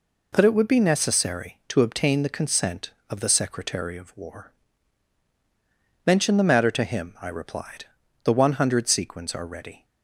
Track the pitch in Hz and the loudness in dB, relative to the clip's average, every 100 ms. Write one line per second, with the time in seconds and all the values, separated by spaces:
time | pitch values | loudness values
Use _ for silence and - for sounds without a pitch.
0 | _ _ _ - 208 214 220 254 190 151 | _ _ _ 4 4 4 2 2 4 2
1 | - - 92 90 - _ _ - 117 - | 0 -2 -2 -6 -10 _ _ 2 2 2
2 | 147 143 143 - 151 - 92 87 - _ | 0 2 -2 -4 -2 -2 -2 -6 -14 _
3 | _ 101 107 - 104 - - 92 87 87 | _ -6 0 0 -2 -8 -8 -6 -8 -10
4 | 92 - 98 95 - _ _ _ _ _ | -16 -14 -14 -14 -20 _ _ _ _ _
5 | _ _ _ _ _ _ _ _ _ _ | _ _ _ _ _ _ _ _ _ _
6 | - 185 - 202 190 123 117 113 117 107 | 2 2 4 2 4 4 4 0 -2 -4
7 | 87 - 90 85 78 - - - - _ | -8 -12 -10 -10 -10 -10 -12 -18 -20 _
8 | _ _ - 117 139 143 131 123 120 - | _ _ 2 4 4 2 0 0 0 -2
9 | 87 87 87 87 85 85 87 80 _ _ | -4 -10 -10 -10 -10 -12 -14 -20 _ _